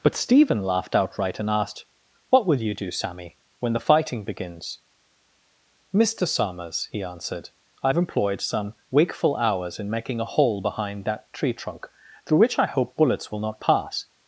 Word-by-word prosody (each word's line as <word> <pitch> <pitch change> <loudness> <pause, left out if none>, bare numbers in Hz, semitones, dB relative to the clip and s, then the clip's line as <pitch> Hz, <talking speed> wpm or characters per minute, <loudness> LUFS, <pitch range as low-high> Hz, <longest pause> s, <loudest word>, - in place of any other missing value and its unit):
But - - +4
Stephen 260 - +5
laughed 90 -1 -1
outright 95 -2 0
and 105 0 -2
asked: 105 -1 -2 0.4
"What 260 -6 +6
will 150 -6 +4
you 110 -2 -2
do, 100 -2 -6
Sammy, 90 -1 -6 0.2
when 120 -2 -1
the 115 - -3
fighting 155 -7 +4
begins?" 85 -3 -8 1.1
"Mister 220 -2 +3
Somers," 90 - -2
he 105 - -5
answered, 90 -1 -8 0.3
"I 135 - +3
have 135 - +3
employed 100 - 0
some 105 +1 -3 0.2
wakeful 145 -1 +3
hours 95 -5 -1
in 105 0 -5
making 115 +1 -3
a 115 - -4
hole 120 -9 +3
behind 100 -1 -4
that 110 0 -5
tree - - -1
trunk, - - -10 0.4
through - - +4
which - - +5
I - - +4
hope - - -2
bullets - - +1
will 105 - -4
not 110 0 -4
pass. - - +1
105 Hz, 170 wpm, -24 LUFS, 95-135 Hz, 1.1 s, What